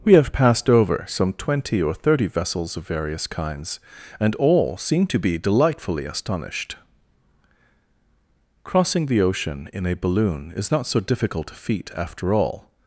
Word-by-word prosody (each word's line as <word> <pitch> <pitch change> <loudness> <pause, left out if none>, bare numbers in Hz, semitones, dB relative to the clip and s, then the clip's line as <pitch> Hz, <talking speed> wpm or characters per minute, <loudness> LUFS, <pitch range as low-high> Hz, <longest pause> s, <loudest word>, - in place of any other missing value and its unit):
We 215 - +7
have 150 -10 +8
passed 120 -1 +4
over 110 -8 +5
some 95 0 0
twenty 145 +2 -1
or - - 0
thirty 150 -10 +2
vessels 85 0 -3
of 85 - -9
various 80 -1 -4
kinds, 75 0 -7 0.4
and 105 0 +2
all 165 +5 +3
seem 180 +5 +1
to - - +1
be 85 -5 -1
delightfully 100 - +1
astonished. - - -5 1.9
Crossing 180 -3 +2
the 120 -7 +3
ocean 80 -6 -2
in 95 -1 -5
a 90 0 -1
balloon 90 -4 -1
is 100 +2 -5
not 155 -5 +1
so 115 - +1
difficult 105 - -3
a - - -18
feat - - -5
after - - -4
all. - - -1
100 Hz, 155 wpm, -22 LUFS, 85-140 Hz, 1.9 s, have